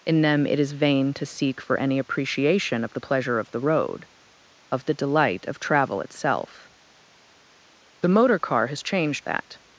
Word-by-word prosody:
In 160 -1 +3
them 150 -2 +4
it - - 0
is 145 -1 +1
vain 140 -2 +2
to 145 - -7
seek 140 -2 -3
for 130 - -1
any 135 0 0
appreciation 135 0 0
of 115 - -7
the - - -6
pleasure 125 -4 -1
of 105 - -6
the 115 - -5
road, 155 +4 -1 0.6
of 130 +1 -3
the 155 - +1
delight 140 - +1
of - - -7
travel - - +1
itself. - - -4 1.3
The 175 - +2
motor 225 +2 +6
car 120 -7 +1
has 145 0 -7
changed 155 -8 -1
that. - - -6
140 Hz, 170 wpm, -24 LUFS, 130-155 Hz, 1.3 s, motor